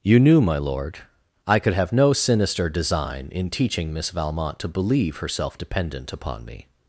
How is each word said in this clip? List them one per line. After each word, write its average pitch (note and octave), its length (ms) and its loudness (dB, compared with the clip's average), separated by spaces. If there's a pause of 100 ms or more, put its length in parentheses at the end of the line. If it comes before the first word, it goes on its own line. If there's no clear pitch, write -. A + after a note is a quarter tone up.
You A2 160 8
knew, D3+ 220 8
my E2 160 2
Lord, C#2+ 400 -4 (480)
I G#2+ 140 4
could G#2 160 2
have F#2 180 0
no C#3 180 4
sinister G#2 580 0
design C#2+ 640 -4
in F2+ 200 -4
teaching F2 420 -2
Miss D#2 160 -6
Valmont D#2 480 -4
to - 100 -8
believe F#2+ 500 -2
herself - 420 -6
dependent D2 520 -6
upon A1+ 360 -10
me. A1 240 -18 (180)